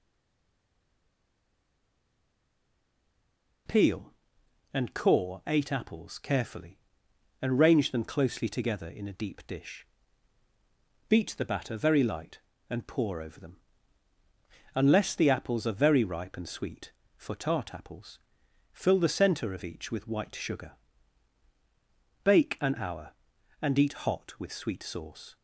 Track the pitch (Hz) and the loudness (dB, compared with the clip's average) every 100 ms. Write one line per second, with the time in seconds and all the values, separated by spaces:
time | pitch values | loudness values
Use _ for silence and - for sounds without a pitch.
0 | _ _ _ _ _ _ _ _ _ _ | _ _ _ _ _ _ _ _ _ _
1 | _ _ _ _ _ _ _ _ _ _ | _ _ _ _ _ _ _ _ _ _
2 | _ _ _ _ _ _ _ _ _ _ | _ _ _ _ _ _ _ _ _ _
3 | _ _ _ _ _ _ - 220 151 90 | _ _ _ _ _ _ 0 4 4 2
4 | - _ _ _ _ _ _ 139 123 - | -10 _ _ _ _ _ _ -4 -4 0
5 | 202 135 92 90 - 151 143 135 - 82 | 4 4 2 -8 -2 -2 0 -6 -6 -14
6 | 82 - - 139 117 - - - _ _ | -14 -16 -2 -2 -2 -8 -14 -20 _ _
7 | _ _ _ _ 131 127 156 165 139 117 | _ _ _ _ 0 6 8 6 4 -2
8 | 107 - 135 - 110 - 113 104 85 113 | -2 0 0 0 -4 -2 -4 -4 -8 -10
9 | 101 92 104 - - 85 - - - _ | -10 -8 -8 -8 -12 -12 -12 -18 -20 _
10 | _ _ _ _ _ _ _ _ _ _ | _ _ _ _ _ _ _ _ _ _
11 | _ 226 - - 117 98 - 110 151 156 | _ 2 2 -6 -4 -4 -6 -2 2 2
12 | 123 80 80 - _ _ _ 117 - - | 2 -4 -10 -20 _ _ _ -8 -6 -4
13 | 107 85 80 - 85 87 _ _ _ _ | -4 -4 -10 -14 -18 -20 _ _ _ _
14 | _ _ _ _ _ - - 135 135 180 | _ _ _ _ _ -20 -8 2 6 6
15 | - - 147 127 - 117 113 101 147 147 | 2 2 4 4 0 -2 -2 2 4 4
16 | 104 85 90 - 85 - 101 - - _ | 2 -2 -6 -10 -12 -8 -8 -8 -18 _
17 | _ _ - - - 165 - - - 80 | _ _ -10 -6 -2 -2 -4 -14 -14 -18
18 | - - _ _ _ _ _ - 185 190 | -18 -20 _ _ _ _ _ -2 2 4
19 | 170 - 196 160 107 92 90 87 - 110 | 2 4 2 2 -2 -6 -8 -10 -6 -6
20 | - 107 - - - 98 78 - _ _ | -4 -6 -6 -10 -8 -8 -10 -18 _ _
21 | _ _ _ _ _ _ _ _ _ _ | _ _ _ _ _ _ _ _ _ _
22 | _ _ 196 196 - - 139 131 95 82 | _ _ 6 6 4 -2 -2 -2 -4 -6
23 | 76 _ _ _ _ _ 147 135 143 - | -12 _ _ _ _ _ 0 2 2 2
24 | - 87 - - 85 - - 92 - 87 | -2 -2 -8 -12 -12 -6 -6 -6 -8 -10
25 | 80 - - - | -10 -14 -20 -20